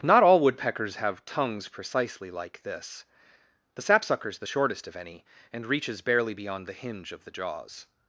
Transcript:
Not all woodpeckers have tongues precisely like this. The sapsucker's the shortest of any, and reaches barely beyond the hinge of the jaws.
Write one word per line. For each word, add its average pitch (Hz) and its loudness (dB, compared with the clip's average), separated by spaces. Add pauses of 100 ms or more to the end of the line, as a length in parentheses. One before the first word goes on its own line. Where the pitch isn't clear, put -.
Not 202 8
all 180 10
woodpeckers 120 2
have 101 -4
tongues 113 -4
precisely 101 -6
like 87 -10
this. - -10 (720)
The 127 -10
sapsucker's 143 2
the 101 -10
shortest 135 -2
of 85 -14
any, 85 -14 (260)
and 117 -8
reaches 131 -4
barely 117 0
beyond 95 -8
the 98 -12
hinge 104 -10
of 85 -14
the 82 -16
jaws. 80 -10 (240)